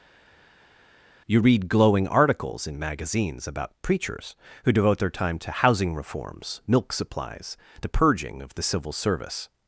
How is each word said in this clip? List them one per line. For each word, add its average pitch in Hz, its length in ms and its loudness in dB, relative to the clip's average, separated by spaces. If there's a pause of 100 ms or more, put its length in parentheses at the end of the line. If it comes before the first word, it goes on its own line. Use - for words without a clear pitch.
(1300)
You 110 140 4
read 107 300 4
glowing 107 360 6
articles 127 600 0
in 73 120 -8
magazines 78 720 -4
about 69 320 -8
preachers - 560 -4 (300)
who 127 80 4
devote 104 240 4
their 95 120 0
time 85 280 -4
to - 140 -10
housing 98 420 2
reforms, - 720 -10
milk 117 260 2
supplies, - 640 -10 (240)
the - 80 -8
purging 73 540 0
of 67 140 -16
the 82 60 -6
civil 76 300 -4
service. - 560 -4 (200)